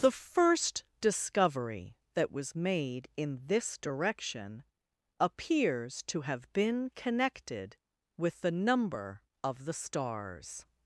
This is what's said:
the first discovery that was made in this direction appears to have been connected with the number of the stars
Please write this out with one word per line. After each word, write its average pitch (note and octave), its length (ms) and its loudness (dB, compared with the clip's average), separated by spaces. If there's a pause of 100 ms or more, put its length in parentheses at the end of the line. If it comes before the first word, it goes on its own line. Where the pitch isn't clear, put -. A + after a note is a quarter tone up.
the C4 80 8
first - 720 4 (160)
discovery B2+ 960 0 (200)
that E3 160 2
was C#3 240 -6
made D#3 600 -2
in D3 300 -4
this G3+ 320 0
direction C3+ 840 -4 (560)
appears E3+ 880 2
to E3 140 -4
have B2+ 320 -6
been A#3+ 420 0
connected A#3 800 -2 (400)
with E3 240 0
the F3+ 80 2
number E3+ 720 0 (220)
of C3 220 -4
the D#3+ 80 -4
stars G#2+ 920 -6 (200)